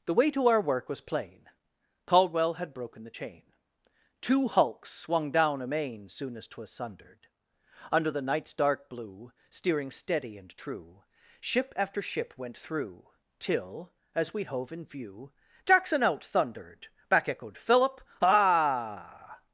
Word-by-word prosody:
The 170 - 0
way 300 - +5
to 270 -3 +2
our 225 -2 +6
work 125 -10 -2
was - - -5
plain. - - -7 0.7
Caldwell 170 -2 +4
had 175 -3 -9
broken 120 -3 -11
the 115 - -13
chain - - -11 0.8
(Two 265 +2 +3
hulks - - +1
swung 160 -4 0
down 155 -4 +3
amain 125 -7 -5
Soon 125 +4 -5
as 110 - -7
'twas 115 -3 -10
sundered). 115 -7 -8 0.6
Under 160 0 +2
the 145 -2 -3
night's 140 +3 0
dark 145 -1 0
blue, 120 -1 -14 0.2
Steering 150 -7 -1
steady 130 - 0
and 95 -3 -19
true, 85 +4 -11 0.4
Ship 255 +2 +1
after 200 0 -2
ship - - -4
went 125 -2 -10
through, 105 - -7 0.3
Till, 165 - -3 0.2
as 165 0 0
we 210 - -3
hove 130 -3 -7
in 165 0 -10
view, 130 -2 -14 0.3
"Jackson" 370 -7 +6
out - - +1
thundered! 445 - -3 0.2
Back - - +4
echoed - - -7
"Philip!" 255 +2 +3 0.2
ah! 155 - +2
150 Hz, 145 wpm, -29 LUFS, 120-185 Hz, 0.8 s, our